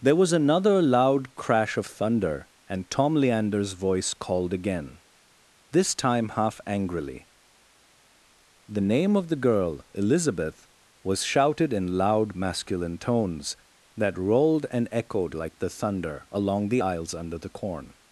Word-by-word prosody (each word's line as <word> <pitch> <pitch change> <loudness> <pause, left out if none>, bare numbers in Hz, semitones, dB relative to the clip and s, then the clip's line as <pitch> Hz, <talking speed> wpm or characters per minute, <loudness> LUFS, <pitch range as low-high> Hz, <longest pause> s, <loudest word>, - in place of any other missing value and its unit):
There 140 +3 +7
was 185 0 +5
another 175 +6 +5
loud 130 -1 +4
crash 110 -3 +1
of - - -1
thunder 100 -9 -2 0.2
and 95 -2 -6
Tom 145 +3 +2
Leander's 105 -7 +1
voice 95 0 0
called 90 +1 -3
again, 90 -8 -4 0.8
this 180 +4 +4
time 120 -4 +1
half 110 -1 -1
angrily. 90 -10 -5 1.4
The 105 -1 -4
name 160 - +3
of 190 -4 0
the 165 - 0
girl 100 - +1
Elizabeth 105 - 0 0.4
was 95 0 0
shouted 150 +1 +3
in 90 -3 -2
loud 105 +1 +2
masculine 90 -1 -4
tones 95 -10 -2 0.4
that - - 0
rolled 145 +11 +3
and 120 -2 -1
echoed 110 -7 -3
like 80 0 -8
the - - -3
thunder 90 -8 -5
along 100 0 -1
the 125 +1 +3
aisles 85 -7 -2
under 85 0 -9
the - - -11
corn. - - -9
105 Hz, 140 wpm, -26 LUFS, 90-130 Hz, 1.4 s, There